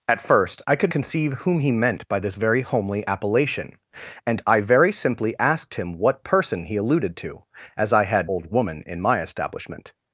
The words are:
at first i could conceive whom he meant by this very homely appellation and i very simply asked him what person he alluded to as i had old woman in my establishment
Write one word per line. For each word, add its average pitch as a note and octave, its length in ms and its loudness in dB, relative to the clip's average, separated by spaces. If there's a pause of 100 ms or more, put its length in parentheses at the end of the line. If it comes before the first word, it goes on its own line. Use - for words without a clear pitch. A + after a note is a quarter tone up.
at A#2 120 2
first G2+ 460 2
i C#3+ 120 2
could F#3 160 0
conceive D3+ 460 -2
whom F3 260 0
he C#3 100 2
meant A#2 380 0
by G2+ 100 0
this G2 160 -4
very A2 280 0
homely G2+ 440 -2
appellation G#2 720 -2 (480)
and A#2 180 0
i A2 160 4
very B2 300 6
simply A2+ 480 -2
asked D3+ 360 0
him F2 220 -6
what A2 280 0
person G#2+ 400 0
he G#2+ 120 -4
alluded G#2+ 420 0
to - 260 -12 (320)
as G#2+ 160 2
i G#2+ 120 6
had F#2+ 260 0
old E2+ 240 -4
woman F#2+ 380 -2
in F2 120 -8
my G#2 220 2
establishment - 720 -8 (200)